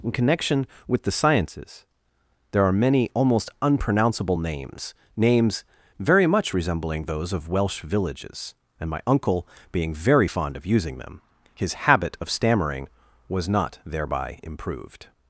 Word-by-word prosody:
In 115 - -3
connection 135 +1 +1 0.2
with - - 0
the - - -1
sciences - - 0 0.7
there 100 - +4
are 95 -1 +4
many 125 +4 +3
almost 120 -3 +2
unpronounceable 110 -8 +2
names 75 -6 -7 0.2
names 115 -1 +3 0.4
very 185 +4 +6
much 195 - +2
resembling 80 -3 -3
those 80 +2 -5
of 80 -4 -5
Welsh 95 +1 -1
villages; 90 -5 -5 0.3
and 80 - -5
my 80 0 -5
uncle 95 -10 +1 0.2
being 80 -3 -2
very 115 - +4
fond 75 -6 -4
of 70 - -16
using 90 - 0
them, - - -15 0.3
his - - -3
habit - - +3
of - - -8
stammering 80 -13 +1 0.4
was 95 -1 -3
not 100 -2 -1
thereby 75 -1 -5
improved. 80 -2 -11
95 Hz, 140 wpm, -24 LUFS, 80-115 Hz, 0.7 s, very